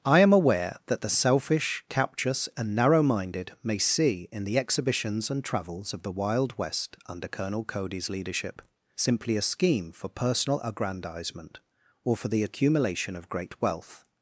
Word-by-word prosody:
I 140 +7 +8
am 200 0 +9
aware 90 - +4
that - - -2
the - - -5
selfish, 140 +4 +3
captious, 135 0 0
and 110 -3 -4
narrow 150 +7 +6
minded 95 -9 -1
may 110 -2 -2
see 100 - +3
in 105 -3 -7
the 110 +6 -1
exhibitions 125 -5 0
and 140 -1 -3
travels 90 +2 -5
of - - -10
the 100 - -6
Wild 110 +7 -1
West - - -3
under - - -10
Colonel 105 +4 -6
Cody's 95 -3 -5
leadership 95 -2 -6 0.3
simply 120 -2 +1
a 105 - -2
scheme 130 - +2
for - - -11
personal 125 +3 +1
aggrandizement 95 -7 -7 0.5
or 120 -2 +1
for - - -6
the 110 0 0
accumulation 125 - 0
of 85 +1 -14
great 90 -2 -8
wealth. - - -4
110 Hz, 160 wpm, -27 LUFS, 95-135 Hz, 0.5 s, am